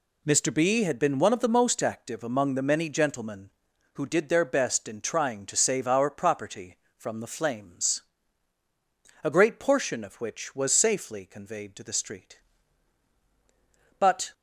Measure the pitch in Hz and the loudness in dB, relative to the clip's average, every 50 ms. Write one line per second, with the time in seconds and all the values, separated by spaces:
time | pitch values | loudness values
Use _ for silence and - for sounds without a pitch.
0 | _ _ _ _ _ 151 147 - - 156 113 156 160 190 214 233 214 170 135 117 | _ _ _ _ _ 2 2 2 2 0 2 2 2 4 4 2 2 0 0 2
1 | 147 143 139 131 160 208 247 220 - 233 226 240 247 233 - - 147 120 101 _ | 0 0 4 4 4 4 4 2 2 2 4 4 4 2 0 0 0 -2 -2 _
2 | _ - 117 107 - 113 123 135 139 143 131 131 135 139 147 156 170 156 131 160 | _ -12 -10 -10 -8 -2 0 0 0 2 0 0 2 2 2 0 0 -4 0 0
3 | 151 143 - 127 110 110 104 98 98 101 _ _ _ _ _ _ _ _ _ - | 0 0 0 -8 -10 -10 -10 -14 -16 -20 _ _ _ _ _ _ _ _ _ -10
4 | 139 - 151 170 156 139 170 170 170 170 - 143 127 117 - - _ 117 110 107 | -6 0 0 -2 0 2 2 2 2 2 2 2 2 2 0 -4 _ -6 -12 -8
5 | - - - 170 151 131 113 101 98 - - - - - 131 131 120 127 127 135 | -8 -2 0 0 0 0 -4 -8 -14 -6 -2 0 0 2 0 -2 0 2 2 2
6 | 139 147 143 - - 170 151 - 113 101 - 113 90 92 - _ _ _ _ _ | 2 0 -2 0 2 2 2 0 -4 -12 -12 -14 -14 -16 -18 _ _ _ _ _
7 | - 120 110 110 117 110 - - 160 151 123 107 101 90 90 92 - - - - | -10 -8 -8 -8 -10 -10 -6 -2 -2 -2 -2 -4 -12 -20 -10 -4 -2 -2 -2 -4
8 | _ _ _ _ _ _ _ _ _ _ _ _ _ _ _ _ _ _ _ _ | _ _ _ _ _ _ _ _ _ _ _ _ _ _ _ _ _ _ _ _
9 | _ _ _ _ - 156 135 175 208 233 226 _ - - 277 262 - - 147 120 | _ _ _ _ -6 0 4 4 4 4 4 _ 2 2 2 2 2 -4 -6 -8
10 | 104 95 - - 117 107 - - - - _ 135 135 135 - - - 226 214 170 | -8 -12 -10 -8 -8 -8 -8 -10 -16 -12 _ -4 0 2 2 4 4 2 0 -2
11 | - - 110 101 92 _ - 104 101 98 113 104 104 101 98 - 110 110 - - | -4 -10 -12 -12 -12 _ -16 -18 -14 -12 -10 -10 -10 -12 _ -16 -12 -6 -6 -6
12 | - - 110 92 _ _ - _ _ _ _ _ _ _ _ _ _ _ _ _ | -6 -6 -12 -14 _ _ -20 _ _ _ _ _ _ _ _ _ _ _ _ _
13 | _ _ _ _ _ _ _ _ _ _ _ _ _ _ _ _ _ _ _ _ | _ _ _ _ _ _ _ _ _ _ _ _ _ _ _ _ _ _ _ _
14 | 196 190 180 - - - - _ | 4 4 4 2 -6 -10 -10 _